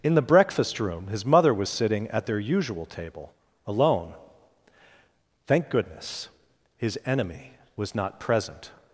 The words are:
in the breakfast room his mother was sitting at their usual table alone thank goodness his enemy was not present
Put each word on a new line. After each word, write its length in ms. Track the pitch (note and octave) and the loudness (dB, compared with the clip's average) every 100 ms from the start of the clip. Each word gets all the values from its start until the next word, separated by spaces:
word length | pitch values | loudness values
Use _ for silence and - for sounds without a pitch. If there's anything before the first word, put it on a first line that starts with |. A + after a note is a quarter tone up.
in 120 | D#3 | 4
the 60 | D#3+ | 2
breakfast 580 | B2 F3 G3 - B2 - | 6 6 6 0 -2 -2
room 280 | G#2 E2+ F#2+ | -4 -4 -8
his 180 | G#2+ | -6
mother 280 | A2 D#3+ E3 | 4 6 6
was 160 | G2+ G2 | 2 -2
sitting 400 | - A2 G#2+ A2 | -2 0 0 -2
at 160 | G#2+ - | -4 -2
their 140 | G#2+ | -4
usual 460 | G#2 F#3+ C#3 F2 E2 | -2 -2 -2 -8 -10
table 480 | - E2 D#2+ D2 _ _ _ - | -12 -12 -12 -18 _ _ _ -6
alone 460 | G#2 D3+ G#2+ E2+ E2+ - _ _ _ _ _ - _ _ _ _ _ - | 0 2 2 -4 -16 -20 _ _ _ _ _ -20 _ _ _ _ _ 0
thank 240 | D3 - | 0 2
goodness 600 | B2 - - - - - _ _ _ _ _ | -2 -2 -10 -12 -12 -14 _ _ _ _ _
his 200 | A#2 - B2+ | -6 -4 -4
enemy 480 | C3+ F#2+ D#2+ - - _ - | -2 -4 -8 -18 -20 _ -8
was 180 | G#2 | -4
not 260 | G#2+ G2 - | -4 -4 -6
present 520 | - A2+ - D#2 - - _ | 0 0 0 -14 -20 -20 _